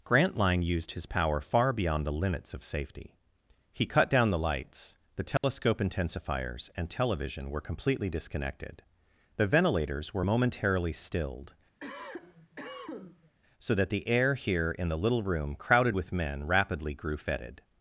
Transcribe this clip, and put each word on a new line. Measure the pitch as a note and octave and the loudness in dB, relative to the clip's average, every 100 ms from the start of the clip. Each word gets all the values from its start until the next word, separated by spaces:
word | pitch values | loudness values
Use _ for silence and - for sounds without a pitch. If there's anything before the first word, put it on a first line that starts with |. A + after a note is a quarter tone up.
Grantline | - B2 F#3 G2 F#2+ F2+ | 4 4 4 4 4 4
used | E2+ E2+ - | 2 0 -2
his | F2 | -8
power | - - D#2+ D2+ | -4 0 2 0
far | - A#2+ C3 | 2 2 2
beyond | A2 E2+ D2+ | 2 0 2
the | D2 | 0
limits | D2+ F#2+ D#2+ - | 0 0 -2 -6
of | - | -10
safety. | - D#2 C#2 - - _ _ _ _ _ _ | -6 -4 -6 -12 -18 _ _ _ _ _ _
He | - | -4
cut | G#2+ D3+ - | 2 4 6
down | C3 A2+ | 6 6
the | E2+ | 4
lights; | D#2+ C#2+ - - - - _ | 2 -2 -6 -12 -12 -14 _
the | - | -8
telescope | F#2 - C3+ - A#2+ A2 | -2 0 0 2 2 2
intensifiers | G2 - F2 - - C2+ B1 A#1+ - | 0 0 -2 -2 -4 -4 -4 -8 -10
and | - E2+ | -6 -6
television | - B2+ E2 C#2 - C2+ | -2 -2 0 -4 -6 -6
were | D2+ | -6
completely | - E2 C3+ C3+ G2 | -4 -2 0 0 0
disconnected; | D#2+ - D#2 C#2 - - - _ _ _ _ _ - | -2 -4 -4 -4 -6 -14 -14 _ _ _ _ _ 0
the | G#2 | 4
ventilators | D3+ F3+ F#2+ C#2+ C#2+ D#2 | 4 4 2 0 -4 -4
were | G2+ | 0
momentarily | F2+ A#2 B2 - G2+ F#2 F2 | 2 2 2 0 0 2 0
stilled, | D2+ - F2+ C#2+ B1+ C2+ _ _ _ - C#5 - - F3+ - - - A#4 C5 A4+ A#3+ F#3 - _ _ _ _ | -4 -4 -2 -4 -6 -16 _ _ _ -14 -12 -12 -14 -16 -20 -20 -16 -14 -12 -12 -12 -14 -20 _ _ _ _
so | - | -2
that | G2+ F#2 | 0 2
the | G2+ - | -2 0
air | A#2+ C3 | 2 2
here | C3+ - F2 E2 | 0 0 0 0
in | - F2 | 0 -2
the | D#2+ | 0
little | G#2+ B2 | 2 0
room | G2 E2 D2 | 0 -2 -2
crowded | D2 - A#2+ B2 | -6 4 4 6
with | F#2+ E2+ | 0 -2
men | F2+ D2+ C#2+ D2 | -2 -2 -2 0
rapidly | F#2 G2 E2 D2+ | 0 2 -4 -4
grew | C#2 D#2 | -4 -6
fetid. | D2 - C2+ A#1 C2 _ _ | -4 -4 -6 -6 -16 _ _